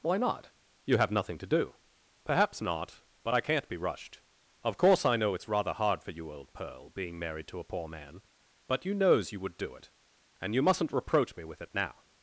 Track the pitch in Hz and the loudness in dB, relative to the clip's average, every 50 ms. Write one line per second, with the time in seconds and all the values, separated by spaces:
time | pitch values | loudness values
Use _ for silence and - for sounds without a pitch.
0 | - 165 185 202 247 220 - - - - _ _ _ _ _ _ _ - 127 113 | 2 2 2 2 2 0 0 -2 -8 -18 _ _ _ _ _ _ _ 2 4 4
1 | 113 - 107 104 92 - 85 80 - 95 147 165 - 67 - _ _ _ _ _ | 4 2 2 0 0 0 -6 -8 -2 0 0 0 0 -2 -6 _ _ _ _ _
2 | _ _ _ _ _ - 143 160 208 - - - 110 95 85 80 85 - - - | _ _ _ _ _ 0 2 2 2 2 0 -4 -2 -2 -2 -2 -4 -8 -10 -20
3 | _ _ _ _ _ 113 123 127 - - 160 143 - _ - 82 87 87 69 - | _ _ _ _ _ 0 0 0 2 0 -2 -2 -2 _ -6 -4 -2 -4 -4 -4
4 | - - - - _ _ _ _ _ _ _ _ - 117 104 - - 190 190 - | -12 -18 -18 -20 _ _ _ _ _ _ _ _ -4 -4 0 6 6 6 6 6
5 | - 135 120 113 110 104 95 87 - - 107 104 101 92 80 - 107 104 95 - | 4 2 2 4 2 2 0 0 -2 0 0 2 2 0 -2 0 2 0 0 0
6 | - - 82 82 82 78 73 71 71 _ _ - 92 71 64 65 69 76 _ 98 | -4 -10 -10 -8 -10 -10 -10 -12 -14 _ _ -10 -8 -8 -8 -12 -16 -12 _ -8
7 | 92 87 85 85 85 82 80 80 80 - - 87 85 - - 90 82 80 80 78 | -6 -6 -6 -6 -6 -6 -6 -6 -8 -8 -8 -10 -8 -6 -6 -6 -6 -6 -10 -12
8 | 71 73 78 98 _ _ _ _ _ _ _ _ _ - 127 131 - 185 208 196 | -12 -14 -16 -18 _ _ _ _ _ _ _ _ _ -4 -4 -2 -2 -4 0 2
9 | 196 185 160 120 180 - 110 95 92 92 87 - 95 71 64 64 - - _ _ | 6 6 6 6 4 -2 -6 -6 -6 -6 -6 -6 -8 -8 -8 -14 -18 -20 _ _
10 | _ _ _ _ _ _ _ _ 92 98 107 127 143 180 185 - 170 147 - 131 | _ _ _ _ _ _ _ _ -6 0 0 2 4 4 2 2 0 0 0 -2
11 | - - - 151 123 - - - 80 80 82 - - - - 98 98 71 - - | 0 4 4 4 4 2 -4 -12 -10 -10 -10 -10 -12 -4 -2 -2 -2 -2 -6 -16
12 | _ _ _ _ | _ _ _ _